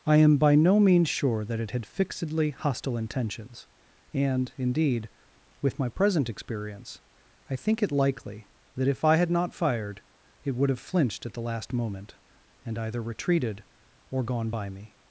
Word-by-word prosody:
I 155 -1 +6
am 150 -1 +8
by 145 +1 +6
no 180 +7 +7
means 180 -5 +6
sure 115 -6 0
that 115 +1 -4
it 110 -2 -4
had 125 -1 -4
fixedly 160 - -2
hostile 130 -3 -3
intentions. 115 0 -6 0.5
And 130 -2 0
indeed, 125 -3 0 0.5
with 140 -2 0
my 130 -3 -1
present 170 - +2
experience, 105 +1 -8 0.5
I 135 - -2
think 220 - -1
it 205 - +1
likely 135 -7 -1 0.3
that 130 +1 0
if 140 +3 0
I 155 +1 +6
had 175 0 +2
not 175 0 0
fired, 110 - -2 0.4
it 135 -3 -2
would 135 +2 +2
have 130 - -1
flinched 130 - -1
at 120 - -8
the 120 - -7
last 115 +1 -5
moment, 105 -4 -4 0.5
and 115 -1 -5
either 115 +1 -4
retreated 115 - -1 0.5
or 130 -1 -1
gone 115 -2 -3
by 110 -3 -5
me. 100 +3 -14
125 Hz, 170 wpm, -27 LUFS, 110-150 Hz, 0.5 s, am